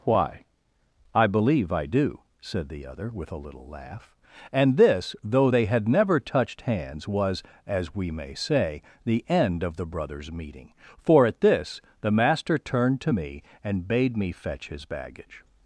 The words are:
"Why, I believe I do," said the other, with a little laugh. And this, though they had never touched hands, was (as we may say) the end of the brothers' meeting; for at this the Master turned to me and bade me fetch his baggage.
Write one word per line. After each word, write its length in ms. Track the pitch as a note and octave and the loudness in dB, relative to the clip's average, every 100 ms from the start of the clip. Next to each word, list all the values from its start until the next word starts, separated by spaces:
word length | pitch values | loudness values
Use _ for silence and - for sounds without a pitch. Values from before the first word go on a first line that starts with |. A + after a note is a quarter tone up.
"Why, 420 | - A2 D2 - _ _ _ _ _ _ _ | 2 2 2 -6 _ _ _ _ _ _ _
I 140 | A2 A2 | 2 4
believe 440 | G#2 A2+ D#3 F2 | 4 2 2 0
I 140 | E2+ | -2
do," 360 | D2 A#2+ C#3+ - _ _ | 0 0 0 -4 _ _
said 280 | - G2 D2 | -8 -6 -6
the 180 | D2+ C2+ | -10 -12
other, 220 | C2+ A2+ | -10 -10
with 220 | A2 D#2 | -10 -10
a 60 | D#2+ | -10
little 300 | C#2+ C2 C2 | -12 -16 -16
laugh. 480 | D2 C2 A2+ - _ _ - - | -16 -14 -16 -18 _ _ -20 -4
And 240 | C3+ C3+ | 2 4
this, 400 | C3 A3+ F#2+ - - | 6 4 4 -4 -12
though 280 | G#2+ B2+ C3+ | 0 2 4
they 160 | A#2+ G#2+ | 4 2
had 240 | A#2+ G#2+ | 0 2
never 320 | D#3 G3+ D#3+ | 2 2 0
touched 400 | - C3+ A2+ - | 0 -2 -2 -4
hands, 440 | - G#2 C2+ D2+ - | -4 -4 -4 -10 -4
was 380 | G2+ G2 F#2 - - - | -2 0 -2 -8 -20 -4
(as 260 | G2 E2+ | -4 -2
we 160 | G2+ F2+ | -4 -4
may 240 | D#2+ C#2 | -4 -8
say) 480 | - - C#3+ E2+ D2+ - _ | -10 -2 0 0 -4 -16 _
the 220 | - A2+ - | -2 -2 0
end 340 | F3 A#2 E2+ | 0 2 0
of 140 | F2 D#2+ | -4 -4
the 100 | E2+ | -6
brothers' 460 | E2 D2 D2 E2 | -6 -6 -8 -10
meeting; 400 | E2+ D#2 C2+ - _ - - | -10 -12 -14 -20 _ -20 -8
for 280 | - D#3 A#2 | 6 6 6
at 160 | - | 4
this 400 | G#3 D3 - - _ _ | 4 4 -2 -14 _ _
the 120 | A2 | 0
Master 460 | G#2+ A#2+ D#3+ - D#3 | 4 4 2 -2 -4
turned 440 | - B2 B2 C3+ | 0 0 2 0
to 100 | - | 0
me 320 | A2+ D2 C#2+ - - | -2 -4 -12 -18 -12
and 240 | G#2 G2 F2+ | -4 -4 0
bade 280 | A#2 C3 | 0 2
me 160 | A2+ F#2 | 0 -4
fetch 380 | E2+ - C#2+ - | -4 -8 -8 -10
his 160 | D2 | -14
baggage. 580 | - D2 C2 B1+ - - _ _ | -10 -10 -10 -16 -20 -20 _ _